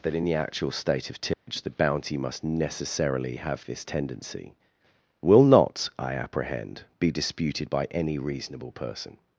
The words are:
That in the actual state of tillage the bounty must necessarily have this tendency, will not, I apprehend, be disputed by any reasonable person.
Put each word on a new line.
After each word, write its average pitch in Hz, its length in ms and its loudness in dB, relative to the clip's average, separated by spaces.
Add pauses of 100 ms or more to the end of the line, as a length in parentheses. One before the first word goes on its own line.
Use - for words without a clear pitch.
That 78 120 0
in 85 100 0
the 85 100 2
actual 76 380 -2
state - 380 -2
of - 100 -12
tillage - 440 -6
the - 60 -6
bounty 73 460 0
must 64 260 -4
necessarily 71 960 -2
have 71 300 -6
this - 180 -10
tendency, 65 720 -8 (680)
will 104 220 10
not, 131 540 6
I 65 180 -4
apprehend, 64 680 -6 (160)
be 85 140 4
disputed - 560 -2
by 69 220 -2
any 78 280 -2
reasonable 65 540 -8
person. 55 440 -10 (220)